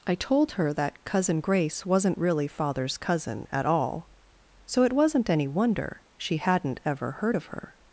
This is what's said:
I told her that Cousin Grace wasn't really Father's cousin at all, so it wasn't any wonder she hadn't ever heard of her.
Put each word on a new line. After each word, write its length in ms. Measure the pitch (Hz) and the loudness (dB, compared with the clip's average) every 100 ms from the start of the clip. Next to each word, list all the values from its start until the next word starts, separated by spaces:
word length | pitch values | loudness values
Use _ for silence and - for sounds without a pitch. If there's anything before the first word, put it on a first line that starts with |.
| - | -2
I 80 | |
told 380 | 180 - 269 302 | -2 2 2 2
her 200 | - 151 | 2 0
that 300 | 151 143 - | 0 -4 -4
Cousin 360 | - 190 180 160 | -2 0 2 0
Grace 440 | 151 190 156 - | 2 2 0 -4
wasn't 320 | 185 190 214 - | 0 2 2 2
really 300 | 175 156 147 | 0 0 -2
Father's 500 | - 147 135 131 - | -2 -2 -2 -4 -4
cousin 500 | - 170 - 110 - | -2 -2 -2 -8 -6
at 140 | 135 | -4
all, 440 | 139 160 127 - - - _ _ _ - | 0 0 0 -6 -12 -20 _ _ _ -20
so 180 | - - | -4 2
it 100 | 247 | 4
wasn't 360 | 254 311 294 226 | 4 4 4 2
any 180 | 160 139 | 2 2
wonder 560 | 151 240 196 - - _ _ | 0 0 0 -4 -10 _ _
she 200 | - 156 | -4 -2
hadn't 420 | - 185 143 123 | 0 0 0 -4
ever 260 | - 139 123 | -4 -4 -6
heard 260 | 139 214 | -4 -2
of 120 | 208 - | -2 -6
her. 320 | - - - _ | -14 -14 -20 _